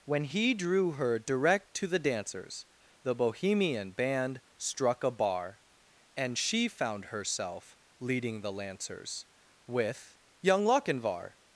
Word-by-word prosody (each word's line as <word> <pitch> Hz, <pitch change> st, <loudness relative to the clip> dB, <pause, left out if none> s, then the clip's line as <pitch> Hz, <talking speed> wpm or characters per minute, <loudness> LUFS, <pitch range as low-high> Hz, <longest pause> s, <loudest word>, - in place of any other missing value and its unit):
When 145 Hz, 0 st, +1 dB
he 210 Hz, -, +3 dB
drew 185 Hz, -3 st, +2 dB
her 125 Hz, -6 st, +1 dB
direct 155 Hz, -, +3 dB
to 195 Hz, -, -1 dB
the 185 Hz, 0 st, +2 dB
dancers, 125 Hz, -, -3 dB, 0.4 s
The 125 Hz, -1 st, 0 dB
Bohemian 120 Hz, -, +2 dB
band 130 Hz, +4 st, -1 dB, 0.2 s
struck 125 Hz, -2 st, 0 dB
a -, -, +3 dB
bar, 100 Hz, -6 st, -2 dB, 0.6 s
And 125 Hz, -3 st, -1 dB
she 225 Hz, -, +3 dB
found 110 Hz, -, -4 dB
herself -, -, -4 dB, 0.2 s
leading 125 Hz, -3 st, -2 dB
the 105 Hz, -1 st, -4 dB
Lancers 100 Hz, -1 st, -7 dB, 0.4 s
With -, -, -3 dB, 0.2 s
Young 190 Hz, +2 st, +5 dB
Lochinvar! 215 Hz, -, +2 dB
130 Hz, 125 wpm, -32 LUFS, 115-185 Hz, 0.6 s, Young